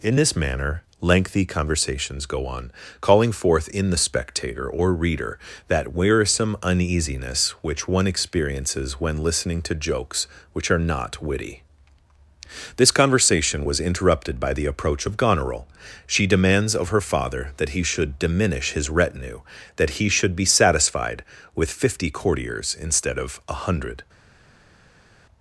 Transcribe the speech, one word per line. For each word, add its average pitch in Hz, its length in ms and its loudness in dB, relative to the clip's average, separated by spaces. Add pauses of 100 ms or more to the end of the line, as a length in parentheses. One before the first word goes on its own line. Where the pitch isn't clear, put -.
In 117 160 2
this 151 200 4
manner 71 480 -2 (180)
lengthy 92 440 4
conversations 73 800 -4
go 65 200 -4
on 64 260 -10 (280)
calling 110 320 6
forth 82 380 2
in 95 200 0
the 85 80 2
spectator 64 720 -4
or 90 260 2
reader 78 440 -2 (300)
that 69 260 0
wearisome 107 680 2
uneasiness 82 880 0 (100)
which - 260 -4
one 95 200 2
experiences 69 920 -4
when 78 180 -2
listening 82 440 -2
to - 120 -6
jokes 73 520 -4 (280)
which - 180 -2
are 85 80 4
not 78 420 -4
witty. 64 420 -8 (1120)
This 127 140 6
conversation 104 760 4
was 71 160 -2
interrupted 82 600 0
by 69 140 -2
the 73 140 -2
approach 71 380 -4
of 104 120 -4
Goneril. 67 500 0 (380)
She - 220 2
demands 101 480 4
of 87 140 -2
her 107 120 4
father 67 560 -4
that 73 120 -2
he 90 140 -2
should 73 360 -2
diminish 85 520 0
his 73 180 -4
retinue; 67 520 -2 (360)
that - 240 0
he 104 80 2
should 92 260 2
be 95 100 0
satisfied 73 800 2 (320)
with 80 160 0
fifty 92 400 -2
courtiers 62 720 -4
instead 76 360 -2
of 65 300 -8
a - 60 -8
hundred. 64 500 -4 (1400)